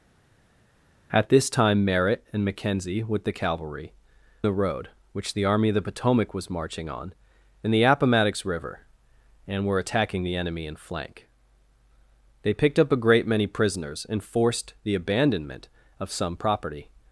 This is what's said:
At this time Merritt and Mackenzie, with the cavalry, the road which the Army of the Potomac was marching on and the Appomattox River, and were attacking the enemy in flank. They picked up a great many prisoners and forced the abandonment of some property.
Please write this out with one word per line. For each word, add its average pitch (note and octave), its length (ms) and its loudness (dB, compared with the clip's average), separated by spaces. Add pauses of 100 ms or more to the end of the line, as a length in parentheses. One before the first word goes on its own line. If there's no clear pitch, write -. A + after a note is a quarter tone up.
(1120)
At A2 160 2
this C3+ 200 6
time G#2 340 4
Merritt F#2+ 480 2
and G#2 140 0
Mackenzie, G2 580 -4
with G#2+ 220 -4
the G2+ 80 -2
cavalry, D#2 580 -4 (520)
the G#2 100 2
road F#2 360 -2 (240)
which - 220 -8
the G2+ 100 0
Army G#2+ 240 4
of G2+ 60 0
the G#2 60 2
Potomac A#2 540 0
was F#2 160 -8
marching D#2+ 400 -8
on C#2 240 -12 (500)
and A2+ 100 0
the A2 100 4
Appomattox A#2+ 640 2
River, E2 340 -8 (680)
and G2 180 -2
were G2 140 0
attacking G2 440 -2
the F2+ 120 -2
enemy E2+ 300 -4
in D2+ 100 -10
flank. - 520 -12 (1160)
They G#2+ 100 2
picked D3 260 2
up D3+ 120 4
a C#3 60 2
great A2+ 300 4
many G#2+ 200 2
prisoners F#2 600 -4
and G#2+ 140 -4
forced - 500 -2 (100)
the G#2 120 0
abandonment F#2+ 720 -2 (320)
of F#2 120 -8
some F2+ 260 -4
property. D#2 520 -4 (220)